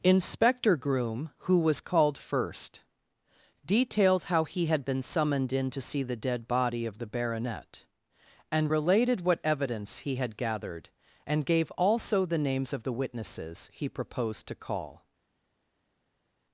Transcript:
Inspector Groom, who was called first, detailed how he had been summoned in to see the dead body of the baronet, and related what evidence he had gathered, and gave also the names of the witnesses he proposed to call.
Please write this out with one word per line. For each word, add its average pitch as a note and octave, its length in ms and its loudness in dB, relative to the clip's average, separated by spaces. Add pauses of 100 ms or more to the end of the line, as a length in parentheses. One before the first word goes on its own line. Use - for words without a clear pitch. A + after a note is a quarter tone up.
Inspector F#3+ 720 4
Groom, B2+ 520 0 (120)
who F3+ 180 4
was D#3+ 200 2
called D3+ 380 2
first, - 640 -4 (800)
detailed G3 640 4
how E3 200 2
he F3 200 -2
had D3+ 180 0
been C3 200 -2
summoned C#3+ 500 0
in C3 160 0
to C3 100 -6
see C#3 220 -4
the B2 140 -4
dead A#2 320 -4
body A#2+ 400 0
of G#2 100 -8
the A#2 80 -6
baronet, A#2 800 -6 (680)
and D#3 200 0
related F#3 500 2
what F3 240 0
evidence C3 560 -2
he C#3 160 -4
had A#2+ 220 -4
gathered, G#2 500 -4 (380)
and D3+ 220 0
gave E3 260 2
also F#3+ 540 0
the D#3+ 100 -2
names C3+ 380 0
of A#2 80 -8
the B2+ 100 -4
witnesses A2 800 -8
he C#3 160 -6
proposed A2+ 580 -6
to A2+ 80 -10
call. D#2 520 -8 (1500)